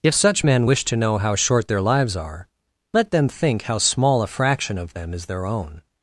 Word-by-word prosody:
If 155 -1 +4
such 200 +2 +3
men 130 -6 +3
wish 135 0 +2
to 120 - -1
know 110 -2 0
how 105 0 -1
short 120 +3 +2
their 100 -4 -1
lives 120 -1 +1
are, 80 +1 -11 0.5
let 225 -2 +2
them 155 -6 +2
think 130 -6 -2
how 115 -2 -4
small 130 +3 +3
a - - -5
fraction 130 -6 -1
of 85 -2 -10
them 85 0 -10
is 85 0 -9
their 95 0 -7
own. 85 -7 -7
110 Hz, 230 wpm, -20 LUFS, 95-135 Hz, 0.5 s, If